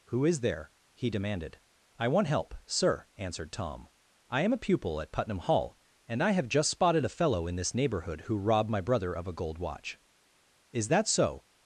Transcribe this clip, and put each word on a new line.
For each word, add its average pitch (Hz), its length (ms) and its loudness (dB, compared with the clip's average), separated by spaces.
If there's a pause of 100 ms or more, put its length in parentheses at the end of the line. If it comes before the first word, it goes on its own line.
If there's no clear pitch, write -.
"Who 127 200 0
is 160 160 2
there?" 80 300 -2 (240)
he 120 160 -2
demanded. 101 480 -4 (400)
"I 117 80 2
want 175 180 4
help, 143 300 -2 (100)
sir," - 420 0 (100)
answered 87 340 -8
Tom. 73 360 -8 (440)
"I 127 100 0
am 202 100 2
a 262 60 0
pupil 92 420 0
at 76 120 -8
Putnam 107 260 -4
Hall, 85 400 0 (300)
and 120 160 -2
I 208 80 2
have 180 160 0
just 143 240 2
spotted 165 340 4
a 104 100 -4
fellow 110 300 2
in 87 100 -2
this 90 200 -4
neighborhood 95 460 -2
who 110 160 -2
robbed 110 340 2
my 104 100 0
brother 92 320 0
of 87 140 -6
a 92 60 -6
gold 80 260 -6
watch." 80 400 -8 (720)
"Is 110 160 -2
that 185 200 4
so!" - 380 2 (200)